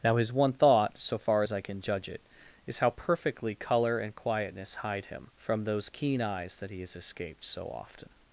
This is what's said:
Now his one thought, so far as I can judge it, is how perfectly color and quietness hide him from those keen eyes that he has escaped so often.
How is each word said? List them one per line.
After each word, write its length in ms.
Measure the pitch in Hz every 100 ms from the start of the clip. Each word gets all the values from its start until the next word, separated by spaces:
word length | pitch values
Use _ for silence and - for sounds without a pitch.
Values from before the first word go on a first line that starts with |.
Now 140 | 113 117
his 160 | 113
one 200 | 131 139
thought, 400 | 131 147 117 104 -
so 200 | - 113
far 260 | - 107
as 100 | 104
I 100 | 101
can 200 | 95 98
judge 280 | 95 98 92
it, 120 | - _ - - - -
is 120 | -
how 120 | 123
perfectly 640 | - - 170 151 - 113
color 440 | 104 - 120 117 117
and 160 | 107
quietness 600 | - 120 110 98 95 95
hide 320 | - 107 101 -
him 200 | 73 64 _
from 260 | - 110
those 240 | 107 107 -
keen 320 | - 147 131
eyes 380 | 110 95 87 -
that 120 | 98
he 100 | 95
has 140 | 90
escaped 480 | 87 - - 85 76
so 220 | - -
often. 440 | 90 58 - - - _ _